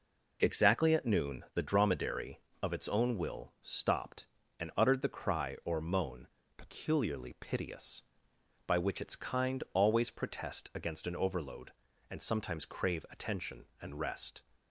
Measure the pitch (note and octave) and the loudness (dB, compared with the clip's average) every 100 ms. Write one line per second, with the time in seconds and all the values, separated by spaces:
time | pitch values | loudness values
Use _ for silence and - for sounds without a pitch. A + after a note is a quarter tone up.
0 | _ _ _ _ - - G2+ A2+ D#3+ D#3+ | _ _ _ _ 2 6 6 6 4 4
1 | A#2+ F#2+ C#2+ B1+ - - D2+ G2+ G#2 D#2 | 4 2 2 -6 -4 -4 2 4 6 4
2 | C#2 B1 B1 D#2 _ _ F#2 E2 - G#2 | 0 -4 -6 -10 _ _ -4 -2 -2 0
3 | B2 G#2+ D2+ A1+ - _ - - - D#2+ | 0 0 -2 -4 -10 _ -8 -2 0 0
4 | - - - _ _ _ E2+ - A2 C3+ | -2 -14 -20 _ _ _ -4 2 4 4
5 | - - - E2 C2+ C2+ E2+ E2 D#2+ F#2+ | 0 -2 -2 0 -2 -4 -2 0 2 0
6 | C#2+ B1 - _ _ - - - - D#3 | 0 -6 -16 _ _ -18 -14 -8 0 0
7 | G2+ C#2 B1 - - B2 - - - - | 0 -2 -8 -12 -4 -4 -4 -8 -10 -10
8 | _ _ _ _ _ _ - F2+ F2+ - | _ _ _ _ _ _ 0 2 2 -2
9 | - - - B2+ B2+ C3 - F#2 G#2 A2+ | -6 -6 -2 0 0 -2 0 4 6 6
10 | A#2+ - C3 - D2 - - E2 E2+ D#2 | 2 -2 -6 -4 -4 -6 -6 -6 -4 -4
11 | F2+ E2+ F#2+ F#2 C#2 B1+ - _ _ _ | -6 0 0 0 -4 -10 -12 _ _ _
12 | _ G2 - A2 G2+ E2 - - F#2+ E2+ | _ -8 -2 -2 -2 -6 -6 -2 0 0
13 | - - - G2+ - A#1+ - _ F#2 D2 | -6 -8 -4 -4 -6 -10 -16 _ -10 -4
14 | C#2+ - - - _ _ _ | -4 -4 -8 -10 _ _ _